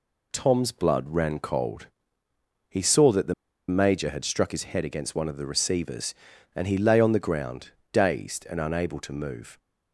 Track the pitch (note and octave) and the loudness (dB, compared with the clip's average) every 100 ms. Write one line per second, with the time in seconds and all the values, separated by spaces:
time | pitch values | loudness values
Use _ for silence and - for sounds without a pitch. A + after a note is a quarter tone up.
0 | _ _ _ - C3+ B2+ B2 - E2+ C2+ | _ _ _ -2 2 4 2 0 0 0
1 | C2+ E2 D#2 D2+ - C#2 A#1+ G#1+ - _ | 0 -2 -2 -2 -4 -4 -4 -8 -18 _
2 | _ _ _ _ _ _ _ F#2+ - - | _ _ _ _ _ _ _ -4 2 6
3 | C#3+ G2 E2+ F2+ _ _ - F2+ G2 F#2+ | 6 6 0 -6 _ _ -2 2 4 2
4 | D2 C#2+ - - F#2 D#2+ - F#2+ D#2 D#2+ | -2 -6 -6 -2 -2 -4 -6 -6 -4 -6
5 | C#2 D#2+ D#2+ C#2+ C#2+ D2 - F2+ D2+ A#1 | -6 -4 -6 -6 -6 -4 -2 -2 -4 -8
6 | - - - - _ E2 F#2 G2 G#2+ A2+ | -10 -12 -20 -20 _ -6 -2 2 4 6
7 | A2+ G#2+ - D#2 C2 B1 - _ _ A2+ | 6 2 0 -4 -4 -10 -16 _ _ 2
8 | F#2+ C2 G1+ - - E2+ D#2 E2+ F2 D2 | 2 0 -6 -12 -8 -4 -2 -2 -4 -6
9 | - C#2+ D2 A#1 A1 - _ _ _ | -10 -8 -8 -10 -14 -20 _ _ _